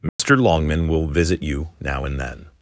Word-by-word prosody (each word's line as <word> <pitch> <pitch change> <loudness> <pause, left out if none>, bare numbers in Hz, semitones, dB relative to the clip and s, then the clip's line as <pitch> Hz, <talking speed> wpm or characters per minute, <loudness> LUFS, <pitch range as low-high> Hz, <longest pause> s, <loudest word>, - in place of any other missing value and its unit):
Mister 140 - +3
Longman 80 - +2
will 80 0 0
visit 85 +3 0
you 75 +1 -5
now 70 0 -4
and 70 0 -6
then. 65 -1 -10
80 Hz, 185 wpm, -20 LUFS, 70-80 Hz, -, Mister